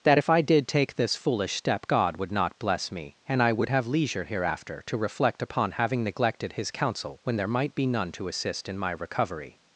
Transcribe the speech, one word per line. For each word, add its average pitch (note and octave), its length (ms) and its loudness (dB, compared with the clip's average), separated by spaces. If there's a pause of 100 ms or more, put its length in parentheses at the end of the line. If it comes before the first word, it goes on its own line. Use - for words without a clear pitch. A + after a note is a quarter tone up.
that D3 160 8
if D3 140 4
I E3 120 6
did D3 260 4
take C#3+ 260 0
this A#2+ 220 0
foolish G#2 380 0
step, - 340 -2
God F#2 300 2
would F2+ 140 -4
not F#2+ 280 0
bless G2 320 -2
me, D#2 260 -10 (100)
and C3 160 2
I A#2 100 4
would A2 160 0
have B2+ 180 0
leisure B2+ 380 -2
hereafter F2 640 -4
to B2 100 -4
reflect A2 440 0
upon A2+ 320 -2
having A#2+ 300 0
neglected A2+ 500 -2
his - 180 -6
counsel C3 520 -4
when A#2 140 -2
there G2 100 0
might B2 280 -2
be C3+ 120 0
none G#2+ 260 -2
to F#2 160 -6
assist - 400 -6
in G2 80 -6
my F#2+ 140 -2
recovery. E2+ 680 -4 (160)